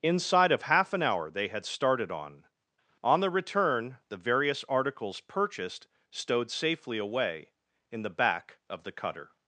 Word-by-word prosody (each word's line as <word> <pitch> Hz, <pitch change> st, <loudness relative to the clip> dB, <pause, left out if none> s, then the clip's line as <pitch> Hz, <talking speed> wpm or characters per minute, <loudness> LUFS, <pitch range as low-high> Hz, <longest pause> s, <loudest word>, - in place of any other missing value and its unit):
Inside 180 Hz, +2 st, +5 dB
of -, -, +3 dB
half 190 Hz, +1 st, +4 dB
an 190 Hz, -5 st, +1 dB
hour 80 Hz, -, +1 dB
they 100 Hz, +6 st, -2 dB
had 105 Hz, 0 st, -7 dB
started 130 Hz, -3 st, 0 dB
on 75 Hz, -1 st, -10 dB, 0.6 s
on -, -, +5 dB
the 195 Hz, -1 st, +1 dB
return, 180 Hz, -, 0 dB
the 105 Hz, -, -9 dB
various 135 Hz, +8 st, +1 dB
articles 130 Hz, -7 st, -2 dB
purchased 200 Hz, -, -4 dB, 0.2 s
stowed 120 Hz, -1 st, -2 dB
safely 155 Hz, -8 st, -1 dB
away 100 Hz, -, -3 dB, 0.4 s
in 115 Hz, -, -7 dB
the 105 Hz, -, -5 dB
back 90 Hz, -, 0 dB
of -, -, -10 dB
the -, -, -9 dB
cutter. -, -, -8 dB
130 Hz, 160 wpm, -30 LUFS, 105-175 Hz, 0.6 s, Inside